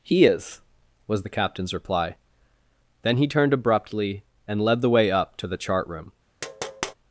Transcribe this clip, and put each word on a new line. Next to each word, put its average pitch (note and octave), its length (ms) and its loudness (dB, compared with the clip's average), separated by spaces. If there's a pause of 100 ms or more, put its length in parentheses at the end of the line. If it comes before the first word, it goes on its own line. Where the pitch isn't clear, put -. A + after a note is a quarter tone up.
He F3 220 4
is!" - 380 2 (460)
was G#2 160 -2
the - 120 -12
Captain's F#2+ 380 -4
reply. E2+ 420 -4 (840)
Then A#2+ 160 0
he C#3+ 100 2
turned C#3+ 240 2
abruptly G#2+ 720 -2 (240)
and G#2 160 -2
led A#2 160 2
the B2+ 80 2
way A2 240 4
up F#2 240 -2
to G2+ 120 -10
the F2+ 100 -6
chart F#2+ 300 -2
room. D#2+ 260 -14 (960)